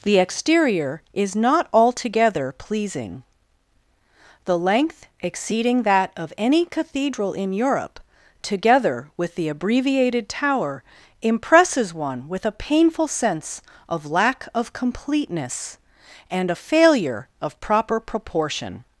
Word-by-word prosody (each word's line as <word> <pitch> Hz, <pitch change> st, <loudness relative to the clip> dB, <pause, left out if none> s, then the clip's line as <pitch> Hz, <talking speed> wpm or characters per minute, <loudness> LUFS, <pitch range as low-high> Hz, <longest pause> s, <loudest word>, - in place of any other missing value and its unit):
The 205 Hz, -2 st, +5 dB
exterior 185 Hz, -, +1 dB
is 200 Hz, +1 st, -2 dB
not 265 Hz, +9 st, +3 dB
altogether 225 Hz, -, +3 dB
pleasing 205 Hz, -10 st, -6 dB, 1.2 s
the 180 Hz, -1 st, +1 dB
length 220 Hz, -, 0 dB
exceeding 230 Hz, +7 st, -1 dB
that 195 Hz, -3 st, +3 dB
of 165 Hz, -1 st, -9 dB
any 280 Hz, +11 st, +3 dB
cathedral 275 Hz, -, -3 dB
in 190 Hz, 0 st, -4 dB
Europe, 255 Hz, +7 st, -1 dB, 0.4 s
together 200 Hz, -, +2 dB
with 175 Hz, -1 st, -5 dB
the 170 Hz, -3 st, -3 dB
abbreviated 245 Hz, -, +1 dB
tower, 255 Hz, -, -2 dB, 0.4 s
impresses 245 Hz, -, +4 dB
one 135 Hz, -5 st, -7 dB
with 185 Hz, +2 st, -7 dB
a 215 Hz, -1 st, -4 dB
painful 320 Hz, +1 st, +3 dB
sense 195 Hz, -, -3 dB, 0.3 s
of 165 Hz, -3 st, -6 dB
lack 200 Hz, -, +1 dB
of 230 Hz, 0 st, -3 dB
completeness 245 Hz, -, -4 dB, 0.5 s
and 185 Hz, 0 st, -2 dB
a 175 Hz, -, 0 dB
failure 275 Hz, -, +3 dB
of 150 Hz, -, -8 dB
proper 225 Hz, +1 st, +1 dB
proportion. 180 Hz, -9 st, -5 dB
215 Hz, 115 wpm, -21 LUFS, 175-260 Hz, 1.2 s, The